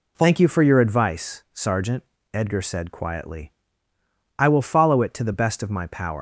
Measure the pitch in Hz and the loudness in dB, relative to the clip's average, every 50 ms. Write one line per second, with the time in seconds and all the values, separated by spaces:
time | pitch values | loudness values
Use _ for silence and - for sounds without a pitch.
0 | _ _ _ _ 165 170 165 - 180 147 - 170 156 143 139 131 120 110 104 120 | _ _ _ _ 4 4 6 4 2 2 4 4 4 6 6 6 4 4 2 0
1 | 113 95 82 82 - - - - _ _ _ - - 110 92 95 98 110 123 131 | 0 0 -4 -8 -12 -14 -16 -18 _ _ _ -6 -4 -2 -2 -2 -2 -4 -6 -6
2 | _ _ _ _ _ _ - 107 110 101 104 98 92 - - 90 85 85 - - | _ _ _ _ _ _ -6 -4 -4 -2 -4 -4 -4 -4 -8 -8 -8 -10 -10 -8
3 | 85 85 85 85 - - 80 80 76 - _ _ _ _ _ _ _ _ _ _ | -8 -6 -6 -8 -8 -10 -12 -12 -14 -16 _ _ _ _ _ _ _ _ _ _
4 | _ _ _ _ _ _ _ - 139 147 151 143 131 - - 160 160 160 147 127 | _ _ _ _ _ _ _ 0 2 2 2 2 0 2 2 2 4 4 4 2
5 | 113 98 - - 120 110 98 92 117 113 - - 113 101 104 92 87 85 - - | 0 -2 -4 -6 -6 -4 -2 -2 -2 -2 -2 -6 -8 -6 -6 -6 -6 -8 -10 -10
6 | 92 85 78 76 | -8 -8 -8 -8